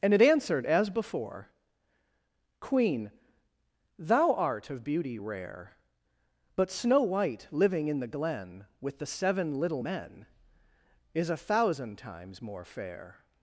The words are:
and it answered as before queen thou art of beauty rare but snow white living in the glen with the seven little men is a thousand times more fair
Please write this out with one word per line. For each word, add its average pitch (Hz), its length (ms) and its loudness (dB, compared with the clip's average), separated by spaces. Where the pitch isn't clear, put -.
and 202 120 6
it 202 80 8
answered 202 440 6
as 180 240 4
before 131 600 -6
queen 160 520 2
thou 247 360 4
art 135 360 -2
of 131 140 -8
beauty 143 360 -2
rare 98 600 -8
but 185 160 0
snow 262 320 4
white 185 480 -2
living 165 360 2
in 147 120 0
the 123 80 -4
glen 107 580 -6
with 139 180 -6
the 147 60 -6
seven 180 540 -2
little 151 240 -2
men 123 480 -8
is 165 160 0
a 165 60 0
thousand 147 600 0
times 92 440 -14
more 101 220 -10
fair 90 600 -12